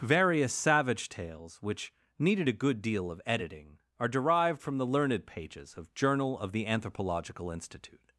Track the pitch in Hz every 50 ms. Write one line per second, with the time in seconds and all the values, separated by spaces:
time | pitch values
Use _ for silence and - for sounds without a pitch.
0 | 120 110 147 175 190 180 170 151 139 123 - - - 156 151 151 139 127 117 -
1 | - - - - 87 82 80 80 82 82 - - - 104 104 - - - _ _
2 | _ _ _ - 143 180 220 196 170 131 110 98 131 143 123 107 98 113 110 101
3 | 90 87 82 90 - - 117 113 87 78 80 76 73 73 73 _ _ _ _ _
4 | 120 117 117 135 127 156 170 170 170 170 160 139 - 151 139 135 127 123 131 143
5 | 147 135 120 98 - - - - 80 78 - 73 71 - - - 80 - _ -
6 | 135 135 139 139 135 131 123 - 107 95 95 110 107 107 110 110 107 101 - -
7 | 98 92 85 85 82 - - - 87 87 82 82 - - - - - - - -
8 | _ _ _